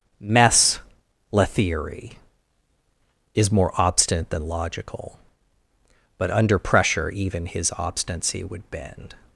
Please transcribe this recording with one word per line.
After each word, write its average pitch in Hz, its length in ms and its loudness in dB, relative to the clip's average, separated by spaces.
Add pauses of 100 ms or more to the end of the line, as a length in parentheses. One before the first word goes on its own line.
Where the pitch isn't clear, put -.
(180)
Mess 113 600 4 (520)
Lethierry 90 840 -2 (1160)
is 101 180 2
more 95 260 4
obstinate 90 520 2
than 80 180 -4
logical; - 720 -8 (960)
but 90 140 -2
under 104 280 4
pressure 85 500 2
even 95 360 -4
his 85 320 -4
obstinacy 85 680 -6
would 92 260 -12
bend. - 460 -14 (200)